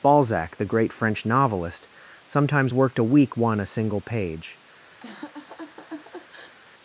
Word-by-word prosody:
Balzac, 120 - +3
the 105 - -3
great 110 +2 0
French 110 -2 -3
novelist, 110 -9 0 0.4
sometimes 140 -3 +1
worked 130 0 +1
a - - +4
week 140 +3 +4
one 115 -2 0
a 100 - -4
single 105 0 -3
page. 90 -6 -8
115 Hz, 115 wpm, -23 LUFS, 100-135 Hz, 0.4 s, a